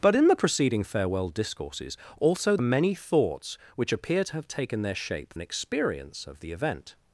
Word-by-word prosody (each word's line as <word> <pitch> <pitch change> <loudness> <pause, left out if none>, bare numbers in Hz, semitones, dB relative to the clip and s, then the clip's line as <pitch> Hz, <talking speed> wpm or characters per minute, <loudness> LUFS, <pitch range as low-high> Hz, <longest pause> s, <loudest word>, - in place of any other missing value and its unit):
But 200 +4 +7
in 295 +6 +8
the 380 - +9
preceding 140 - +2
farewell 95 -2 -1
discourses 110 +4 -6 0.2
also 185 +6 +4
are - - -1
many 140 +11 +3
thoughts - - 0 0.2
which - - -1
appear 185 +3 +1
to 165 - -9
have 155 -1 -7
taken 125 -7 -4
their 100 -2 -3
shape - - -6
an - - -10
experience 70 0 -3
of 70 0 -16
the 80 +1 -10
event. 85 - -4
130 Hz, 185 wpm, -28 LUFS, -, 0.2 s, the